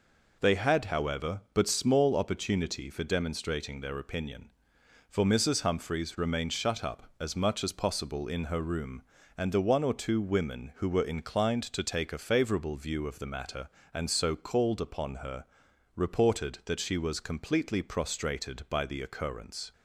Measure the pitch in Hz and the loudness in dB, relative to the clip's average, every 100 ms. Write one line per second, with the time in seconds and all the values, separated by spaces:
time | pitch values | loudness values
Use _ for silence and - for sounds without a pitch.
0 | _ _ _ _ 101 95 120 156 104 76 | _ _ _ _ 4 4 4 4 2 0
1 | 73 71 78 101 _ 107 101 - 127 135 | 0 -2 -4 -4 _ 2 4 2 4 6
2 | 143 82 - 92 - 98 80 - 67 - | 6 4 0 -2 2 2 2 -4 -8 -6
3 | 80 90 82 78 - 76 73 69 69 69 | -2 0 0 -4 -4 -4 -4 -8 -6 -6
4 | - 85 73 69 - _ _ _ _ - | -6 -6 -6 -10 -18 _ _ _ _ -20
5 | _ - 98 110 156 143 95 82 - 82 | _ 2 6 6 4 2 2 0 -2 -2
6 | 82 - 85 82 82 - 117 113 73 58 | -2 -2 0 2 0 0 0 0 -6 -8
7 | - _ 80 92 98 - 95 - 101 - | -16 _ -6 2 2 2 -4 0 0 0
8 | 73 71 65 87 78 85 80 85 67 64 | -4 -4 -2 -4 -2 -2 0 -2 -4 -10
9 | _ - - - 92 98 95 143 147 117 | _ -20 -18 -4 0 2 4 4 2 -2
10 | - 113 98 98 76 62 64 - 95 90 | 0 0 2 2 0 -6 -12 -4 2 2
11 | 76 80 - 107 110 120 - - 90 85 | 2 -4 -2 2 2 2 -2 -4 -2 -2
12 | 80 78 - 120 123 98 78 71 76 78 | -2 -6 2 4 4 0 0 -4 -2 -2
13 | 73 - 69 67 64 67 67 _ - - | -2 -6 -8 -8 -8 -10 -12 _ -10 -6
14 | 85 - 85 80 - 123 117 110 82 - | -2 0 0 -2 0 2 2 0 -4 -4
15 | 71 65 67 65 - _ _ _ _ - | -6 -6 -8 -8 -12 _ _ _ _ -4
16 | 90 - 117 107 71 - - 85 - 90 | -2 4 4 4 -6 -8 -6 -4 -2 0
17 | 80 76 - 80 - 160 156 101 - - | 0 -4 -6 -8 0 -2 2 -2 0 -2
18 | 78 - 80 69 - 67 - 76 69 69 | -2 -2 -2 -2 -6 -10 -2 -2 -2 -4
19 | 65 - 76 58 57 - - _ | -8 -4 -6 -6 -12 -12 -12 _